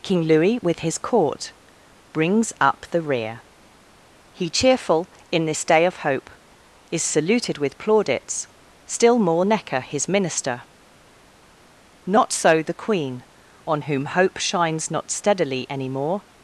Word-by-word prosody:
King 180 -4 0
Louis 160 +9 +4
with 170 -2 0
his 165 -1 -2
Court - - -1 0.6
brings 195 +9 +1
up 135 - +2
the 170 - 0
rear: 120 -7 -4 0.9
he 180 -2 -5
cheerful, 245 -8 +3 0.2
in 170 -2 +1
this 155 -2 -2
day 165 -1 +5
of 180 - -1
hope, 140 -4 -3 0.6
is 165 -2 -1
saluted 165 +2 +1
with 140 -2 -4
plaudits; 215 -2 0 0.4
still 235 +1 +4
more 175 -3 +2
Necker 190 -10 0
his 145 +2 -4
Minister. 165 -9 -1 1.4
Not - - +3
so 160 -1 +4
the 170 - -5
Queen; 145 - -4 0.4
on 155 -2 -1
whom 145 -2 -3
hope 180 +4 +1
shines 160 -2 0
not 150 - -5
steadily 160 -11 0
any 135 -2 -6
more. 150 +9 -4
165 Hz, 135 wpm, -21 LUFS, 145-190 Hz, 1.4 s, day